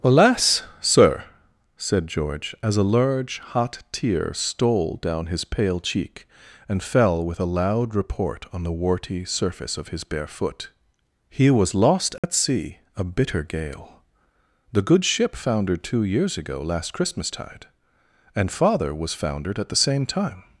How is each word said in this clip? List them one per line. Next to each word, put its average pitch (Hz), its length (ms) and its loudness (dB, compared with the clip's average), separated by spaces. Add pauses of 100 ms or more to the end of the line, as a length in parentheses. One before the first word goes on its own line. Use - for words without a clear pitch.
"Alas! 170 600 6 (160)
sir," 76 460 4 (520)
said 87 300 0
George, 73 560 -4
as 107 120 0
a 101 160 4
large 131 460 0
hot - 540 -4
tear 82 420 0
stole 113 640 0
down 85 300 -4
his 85 180 -4
pale 92 340 0
cheek, - 480 -4 (400)
and 98 140 -2
fell 92 420 2
with 85 160 -4
a 90 120 -2
loud 104 420 0
report - 580 -4
on 87 120 -6
the 85 80 -2
warty 90 540 -2
surface - 520 -4
of 76 120 -10
his 80 140 -8
bare 76 220 -6
foot, - 460 -6 (580)
"he 135 220 4
was 104 240 4
lost 135 400 4
at - 180 -6
sea - 460 -2 (180)
a 101 60 -2
bitter 90 400 -2
gale. 78 580 -8 (720)
The 104 100 4
good 175 240 4
ship - 300 0
foundered 98 480 0
two 117 200 0
years 117 320 0
ago 69 280 -6
last 82 300 -4
Christmastide, - 760 -6 (680)
and 98 160 0
father 151 440 2
was 80 180 -4
foundered 73 460 -4
at 104 100 -6
the - 140 2
same 139 240 2
time. 127 360 -4 (180)